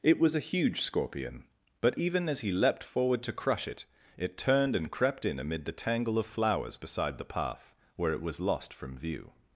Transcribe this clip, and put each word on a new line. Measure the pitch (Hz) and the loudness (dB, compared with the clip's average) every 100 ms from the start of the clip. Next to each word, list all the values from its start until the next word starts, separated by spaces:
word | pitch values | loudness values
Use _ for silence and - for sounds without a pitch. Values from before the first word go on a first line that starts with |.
It | - 160 | 6 6
was | 156 | 4
a | 151 | 2
huge | - 180 143 87 | 0 2 2 2
scorpion; | - 82 67 71 64 62 - _ _ _ | 0 0 -2 -4 -6 -8 -16 _ _ _
but, | 117 - | 2 2
even | 170 180 170 | 0 0 0
as | 139 | 0
he | 107 | 0
leapt | 90 123 - | 4 4 2
forward | - 127 127 123 | -4 0 2 2
to | 123 | -2
crush | - - 113 - | -2 -2 0 -4
it, | - - _ - - | -8 -14 _ -20 -6
it | 92 - | -4 -2
turned | - 139 139 | 2 4 4
and | 104 78 | 0 -2
crept | - 131 139 | 0 0 0
in | 104 67 | -4 -2
amid | 71 80 | -2 -4
the | 78 | -4
tangle | - - 117 117 110 | -6 -2 -2 0 0
of | |
flowers | 107 - 110 90 58 - | -2 0 0 0 -2 -6
beside | - - 76 65 | -4 -2 -2 -4
the | |
path, | - 90 69 - - _ _ | -6 -4 -4 -6 -16 _ _
where | - 85 | -2 0
it | 80 | 0
was | 82 76 | -2 -2
lost | 95 76 - | 0 0 -4
from | - 67 65 | -10 -10 -6
view. | 82 65 50 - _ | -6 -6 -8 -20 _